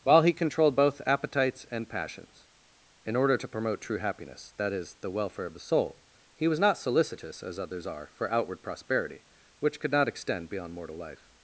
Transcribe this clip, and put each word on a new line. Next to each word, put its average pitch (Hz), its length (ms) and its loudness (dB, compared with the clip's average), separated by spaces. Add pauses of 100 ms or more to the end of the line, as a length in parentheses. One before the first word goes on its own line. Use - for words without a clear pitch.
While 156 200 10
he 170 100 6
controlled 151 460 4
both 139 280 4
appetites 135 640 0
and 113 180 -4
passions, - 580 -10 (580)
in 113 120 -2
order 135 200 4
to - 120 -6
promote 110 320 -4
true 104 180 -4
happiness, 87 580 -6
that 101 140 0
is, 92 300 -6
the 101 80 -6
welfare 95 380 -4
of 82 80 -8
the 78 60 -18
soul, 113 380 0 (380)
he 160 140 0
was 156 100 0
not 196 180 4
solicitous, 120 680 -2
as 92 140 -8
others 90 280 -8
are, 76 260 -10
for 110 160 -4
outward 95 320 -2
prosperity, 85 600 -4 (380)
which 147 180 0
could 135 140 -2
not 143 160 2
extend 87 400 -6
beyond 87 240 -8
mortal 82 240 -10
life. 80 320 -14 (160)